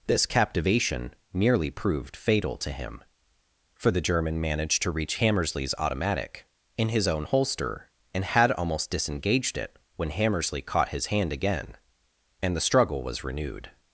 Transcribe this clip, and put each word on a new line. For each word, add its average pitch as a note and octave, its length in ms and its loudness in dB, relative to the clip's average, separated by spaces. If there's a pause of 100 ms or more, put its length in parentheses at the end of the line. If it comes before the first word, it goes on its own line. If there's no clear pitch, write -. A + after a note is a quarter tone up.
This A2+ 180 4
captivation F#2 880 0 (180)
nearly F#2+ 380 2
proved C#2+ 480 -2
fatal G#2 400 0
to - 140 -6
him A#1+ 320 -8 (720)
for - 160 2
the F2 100 2
German D#2+ 380 0
managed D#2 440 0
to F2+ 80 -2
reach D#2 240 -4
Hammersley's E2+ 640 0
automatic D2+ 680 -2 (320)
in A2 120 0
his G#2+ 180 0
own D#2 160 0
holster D#2 680 -2 (240)
and F#2 120 -2
had A#2+ 260 4
almost E2+ 380 -2
disengaged F2 680 -2
it - 220 -8 (180)
when E2 140 -2
Hammersley E2+ 520 0
caught - 280 2
his - 160 -4
hand G2 260 0
again, E2 460 -2 (640)
and F2+ 120 2
the D#2+ 80 0
struggle D#2+ 400 4
was B1 220 -6
renewed. C2 480 -6 (220)